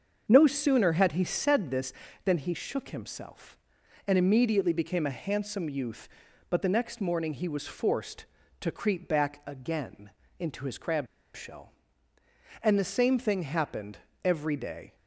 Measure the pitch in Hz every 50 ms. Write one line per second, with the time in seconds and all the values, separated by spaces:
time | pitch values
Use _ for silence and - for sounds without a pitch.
0 | _ _ _ _ _ - 214 277 320 285 - - - 285 269 254 208 175 160 160
1 | 196 180 - 180 180 - - - - 285 294 254 185 131 131 131 135 - - -
2 | - - - - _ 190 180 156 135 175 170 - - - - 277 - - - 127
3 | 101 - - - - - - - - - - _ _ _ _ _ _ _ - -
4 | _ - 190 185 180 185 208 233 247 214 220 202 175 180 160 160 160 - 185 175
5 | 156 139 127 - - 190 202 208 202 208 - 202 170 151 139 139 127 117 110 -
6 | - - - - - _ _ _ _ _ - 170 - 180 190 226 240 - - -
7 | 196 175 175 165 165 160 147 120 175 170 147 147 - - - - - 208 151 110
8 | 98 - - - - _ _ _ _ _ _ _ - 170 - - - 220 196 170
9 | 180 _ 160 147 147 143 - - _ - 143 135 123 156 165 156 127 90 90 -
10 | 101 104 _ _ _ _ _ _ 180 160 - - 131 139 113 - - - 165 151
11 | 135 - _ _ _ _ - - - - - 71 - - _ _ _ _ _ _
12 | _ _ _ _ _ _ _ _ _ - - - - 220 208 196 185 - - -
13 | 247 254 262 247 - 220 202 190 165 131 151 170 151 - - 110 101 104 104 -
14 | _ _ _ _ - 185 175 151 147 156 151 131 117 85 80 85 87 87 _ _
15 | _